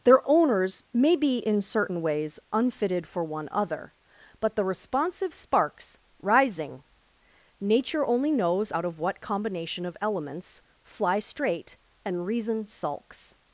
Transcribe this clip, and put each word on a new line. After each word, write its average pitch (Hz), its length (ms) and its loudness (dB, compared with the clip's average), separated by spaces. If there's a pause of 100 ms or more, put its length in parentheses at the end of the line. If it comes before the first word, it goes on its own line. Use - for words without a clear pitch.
Their 262 240 8
owners 247 560 4 (100)
may 285 220 4
be 269 240 0
in 208 220 2
certain 196 400 0
ways 151 380 -2 (120)
unfitted 208 540 0
for - 180 -6
one 151 280 -6
other, 170 420 -4 (460)
but 214 160 0
the 208 80 0
responsive 294 720 -2
sparks, - 640 0 (240)
rising 185 640 0 (800)
Nature 254 400 0
only 254 280 0
knows 202 400 2
out 170 140 -2
of 165 140 -6
what 180 200 -2
combination 185 680 -4
of 175 140 -8
elements, 175 640 -4 (200)
fly 196 380 0
straight, 208 560 -2 (300)
and 175 200 -2
Reason 220 400 -2
sulks. - 720 -6 (180)